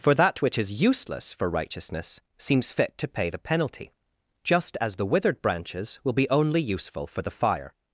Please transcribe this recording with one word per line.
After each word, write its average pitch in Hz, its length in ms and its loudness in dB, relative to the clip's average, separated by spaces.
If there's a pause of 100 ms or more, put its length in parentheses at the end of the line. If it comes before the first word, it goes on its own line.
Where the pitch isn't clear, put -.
For 143 140 4
that 175 280 2
which 131 160 0
is 104 240 -2
useless - 520 0
for 92 160 -2
righteousness - 720 -4 (160)
seems 131 340 2
fit - 280 -2
to 139 60 -2
pay 90 240 -2
the 82 80 -6
penalty, - 540 -4 (540)
just - 340 2
as 107 160 -2
the 101 100 -2
withered 170 360 0
branches 90 640 -2
will 127 80 2
be 135 160 2
only 151 320 2
useful 92 440 -2
for - 160 -6
the - 80 -4
fire. 85 440 -2 (200)